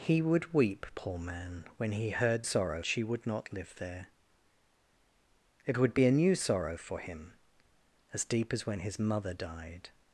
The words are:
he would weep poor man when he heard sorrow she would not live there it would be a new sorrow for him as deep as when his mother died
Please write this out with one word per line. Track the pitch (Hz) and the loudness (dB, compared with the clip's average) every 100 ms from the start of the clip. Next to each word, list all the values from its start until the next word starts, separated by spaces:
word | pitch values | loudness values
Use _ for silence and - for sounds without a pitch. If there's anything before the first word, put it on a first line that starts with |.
he | - 165 | 4 2
would | 160 170 - | 4 2 4
weep | 160 113 98 - | 4 4 0 -10
poor | - - 87 | -8 -6 -6
man | 87 87 90 87 - - | -6 -8 -8 -10 -14 -6
when | 113 | -4
he | 104 113 | -2 -2
heard | - 120 113 | 2 2 2
sorrow | 117 113 92 82 80 | 0 0 0 -2 -2
she | - | -2
would | 110 117 120 | -2 -2 -2
not | 110 - | -4 -6
live | 98 - - | -10 -10 -10
there | 90 90 92 _ _ _ _ _ _ _ _ _ _ _ _ _ _ _ - | -10 -10 -14 _ _ _ _ _ _ _ _ _ _ _ _ _ _ _ -2
it | 120 | 2
would | 127 | 4
be | 135 127 | 6 6
a | |
new | 139 180 180 | 8 4 4
sorrow | - 98 78 85 | 2 0 0 -6
for | - 85 | -8 -8
him | - 80 85 - _ _ _ _ _ _ _ | -8 -12 -14 -20 _ _ _ _ _ _ _
as | - - | -8 0
deep | 117 110 | 0 0
as | 113 | -2
when | - 101 | -2 -4
his | 98 98 | -4 0
mother | 107 107 98 | 0 0 -2
died | 87 87 82 82 87 - _ _ | -6 -8 -8 -12 -14 -18 _ _